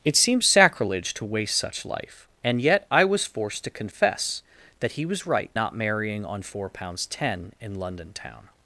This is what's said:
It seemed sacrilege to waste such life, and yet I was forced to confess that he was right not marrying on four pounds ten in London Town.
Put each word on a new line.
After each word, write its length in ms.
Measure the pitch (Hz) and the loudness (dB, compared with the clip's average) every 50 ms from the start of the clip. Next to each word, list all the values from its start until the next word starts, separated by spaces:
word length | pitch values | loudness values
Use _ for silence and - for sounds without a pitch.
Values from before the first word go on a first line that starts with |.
| _ | _
It 120 | 156 147 | 2 4
seemed 280 | - - 233 247 247 - | 4 4 4 4 4 4
sacrilege 680 | - - 202 190 170 - - 117 98 95 92 87 - - | 6 8 8 8 8 6 0 -2 -2 -2 -2 -4 -6 -8
to 100 | - 113 | -8 -6
waste 320 | 104 107 107 107 101 - | -4 -2 -2 -2 0 -2
such 280 | - - - - - - | -2 -2 -4 -8 -10 -8
life, 400 | - - - - - - - - _ _ _ - | -6 -6 -8 -8 -12 -18 -20 -20 _ _ _ -2
and 160 | 120 120 120 | -2 0 2
yet 260 | 123 151 185 202 - _ | 4 4 2 2 0 _
I 160 | 131 156 190 | 4 4 6
was 200 | 196 196 202 - | 6 2 0 -2
forced 380 | - _ 117 107 104 - - - | -4 _ -4 -4 -4 -6 -8 -10
to 40 | - | -10
confess 720 | _ - 110 101 - - - 101 95 - - - - - _ _ _ - - - _ _ | _ -8 -10 -10 0 2 2 2 2 0 -6 -6 -6 -8 _ _ _ -20 -20 -20 _ _
that 140 | - 120 - | -4 -4 -2
he 120 | 143 156 | -4 -4
was 220 | 165 202 185 - | -4 -4 -6 -2
right 240 | 175 143 107 - - _ | 0 0 0 0 -2 _
not 220 | 113 110 - - | -2 -2 -2 -2
marrying 480 | 113 110 107 107 107 107 107 107 107 104 | -2 -2 0 0 -2 -2 -4 -4 -6 -6
on 200 | - 101 101 95 | -6 -8 -8 -8
four 260 | - - 101 98 95 | -8 -8 -8 -8 -8
pounds 380 | - - 98 90 87 - - | -8 -8 -10 -8 -6 -8 -8
ten 440 | - - - 156 131 101 90 87 - - _ | -8 -6 -4 -2 -4 -2 -4 -8 -14 -14 _
in 200 | - 107 101 95 | -12 -10 -6 -6
London 320 | 92 92 92 87 82 82 - | -6 -6 -8 -10 -12 -14 -14
Town. 300 | - - 64 57 55 - - _ _ _ | -14 -14 -14 -16 -18 -20 -20 _ _ _